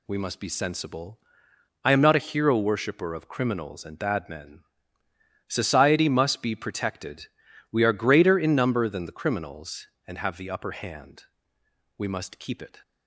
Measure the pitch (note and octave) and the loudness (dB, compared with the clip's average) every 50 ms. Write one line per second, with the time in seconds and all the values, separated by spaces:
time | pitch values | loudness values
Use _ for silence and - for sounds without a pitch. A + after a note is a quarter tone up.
0 | _ - G2+ G2 G2 F#2 - _ G#2 - - - G#2 F#2 F2 - - - - E2 | _ -6 -4 -4 -4 -6 -8 _ -10 -10 -6 -6 -6 -6 -6 -8 -12 -12 -12 -12
1 | E2+ F#2+ A2 _ _ _ _ _ _ _ _ _ _ _ _ _ _ C3 C3+ C3+ | -12 -12 -16 _ _ _ _ _ _ _ _ _ _ _ _ _ _ 4 6 8
2 | C#3+ D#3 D#3 D3 - - - D3 D3+ D3+ B2+ A2 G2+ G#2 G#2+ G2+ - G#2+ - - | 8 6 6 4 0 -2 -2 0 2 4 4 4 2 0 0 -2 -4 -8 -8 -6
3 | F#2 E2+ E2 D#2+ - _ - - C3 A#2+ G#2 F2+ D#2 C#2+ D2 - - D#2+ D#2 - | -8 -6 -6 -8 -10 _ -6 -4 -2 -2 -2 -4 -6 -10 -12 -14 -14 -16 -10 -6
4 | G2+ G2+ G#2 G2+ F2 - E2 D2+ C#2+ C#2+ D2 D#2+ _ _ _ _ _ _ _ _ | -2 -2 -2 -2 -2 -6 -14 -14 -14 -18 -20 -20 _ _ _ _ _ _ _ _
5 | _ _ _ _ _ _ _ _ _ _ - - A#2 - - C3 C3+ D3 D#3 D#3 | _ _ _ _ _ _ _ _ _ _ -4 -4 0 4 6 6 6 6 6 4
6 | D#3+ D3+ C3 B2+ C3+ C3+ - - - A#2 A2 - - A2 - - - A2 - - | 2 2 4 2 2 2 -2 -4 -4 -6 -6 -6 -8 -10 -6 -4 -6 -6 -6 -8
7 | - D2 D2 - - _ _ _ _ _ - - _ _ - A2+ A2+ A2+ G#2+ F#2 | -14 -14 -12 -14 -18 _ _ _ _ _ -20 -20 _ _ 2 4 4 4 4 2
8 | A2+ B2 C3+ D#3 F3 F#3 F#3+ F#3 D#3+ D#3+ D#3 C3+ B2 B2+ A#2 A#2+ A#2 G#2+ F#2+ F#2 | 4 6 6 8 8 6 4 2 2 2 2 2 2 2 2 0 0 -2 -2 -6
9 | F2 E2 - - - D#3+ B2 F2+ D#2+ D2 C#2+ D2+ D#2 - - - - _ _ _ | -8 -8 -10 -6 -4 -4 -2 -2 -6 -8 -12 -14 -14 -14 -14 -14 -16 _ _ _
10 | _ - F2+ E2+ G2+ G2 F2+ F2+ F#2+ F#2 F#2 - - G2 - - - F#2 D#2+ D2 | _ -14 -12 -6 -6 -6 -6 -6 -10 -8 -8 -8 -8 -10 -10 -10 -12 -12 -12 -14
11 | B1 - - - - _ _ _ _ _ _ _ _ _ _ _ _ _ _ - | -16 -20 -20 -20 -20 _ _ _ _ _ _ _ _ _ _ _ _ _ _ -6
12 | G#2 G2 G2 F#2 F#2 - - _ - - B2+ - C2+ - - - _ _ _ _ | -6 -4 -4 -6 -6 -10 -16 _ -10 -10 -10 -10 -10 -18 -18 -20 _ _ _ _
13 | _ | _